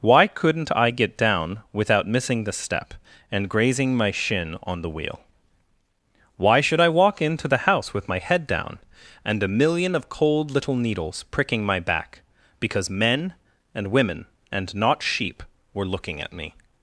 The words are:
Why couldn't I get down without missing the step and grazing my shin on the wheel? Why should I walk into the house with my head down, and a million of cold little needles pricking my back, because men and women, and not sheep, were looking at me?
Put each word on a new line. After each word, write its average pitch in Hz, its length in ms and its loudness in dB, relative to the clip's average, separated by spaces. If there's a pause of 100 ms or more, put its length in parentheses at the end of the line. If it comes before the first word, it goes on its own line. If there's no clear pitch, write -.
Why 131 240 8
couldn't 160 500 0
I 117 140 4
get 120 260 0
down 98 440 0 (120)
without 107 360 2
missing 117 380 -2
the 104 80 -4
step - 420 -6 (360)
and 98 180 -2
grazing 127 460 2
my 107 140 2
shin 87 540 -4
on 87 180 -6
the 82 80 -6
wheel? 78 300 -8 (1160)
Why 107 220 6
should 156 200 0
I 170 100 6
walk 185 320 4
into 156 260 -2
the 135 220 2
house 180 240 0
with 101 140 -4
my 92 100 -2
head 165 300 -2
down, 80 320 -4 (440)
and 104 200 0
a 98 40 0
million 165 460 2
of 156 160 -4
cold 151 400 0
little 139 260 -2
needles 104 540 -4
pricking 120 340 -2
my 98 160 2
back, 85 440 -4 (360)
because 101 300 -2
men 120 460 -2 (400)
and 101 160 -6
women, 95 340 0 (280)
and 95 200 -6
not 110 300 0
sheep, - 400 -4 (320)
were 98 100 -2
looking 92 360 -6
at - 120 -10
me? 78 220 -12 (280)